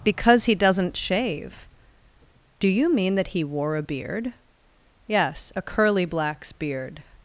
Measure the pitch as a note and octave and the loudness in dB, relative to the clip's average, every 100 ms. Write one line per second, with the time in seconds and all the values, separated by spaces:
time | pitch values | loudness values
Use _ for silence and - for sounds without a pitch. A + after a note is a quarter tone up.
0 | A3 G3 A#3 A#3+ A#3 G3+ G3 F#3+ F3+ - | 0 2 4 6 4 4 4 2 -2 -4
1 | - F#3 B3 D3 - - - _ _ _ | -2 -2 -2 -6 -10 -18 -20 _ _ _
2 | _ _ _ _ _ _ G3 G3 E4 C#4 | _ _ _ _ _ _ 0 2 2 2
3 | F#3 G3 F#3 F#3 D3 C#3+ D3+ D#3 D3 C#3 | 2 0 0 -2 -2 -2 -2 -4 -4 -8
4 | - G3+ A#3+ - _ _ _ _ _ _ | -6 -6 -8 -10 _ _ _ _ _ _
5 | - G#3 D3 D3+ - G3 - - G#3+ G3+ | -2 0 0 -2 -6 -6 -4 2 2 2
6 | F3 D#3+ D3+ D3+ - - D3+ C3 B2+ D#3 | 0 -2 -4 -6 -12 -8 -6 -6 -10 -14
7 | - - | -20 -20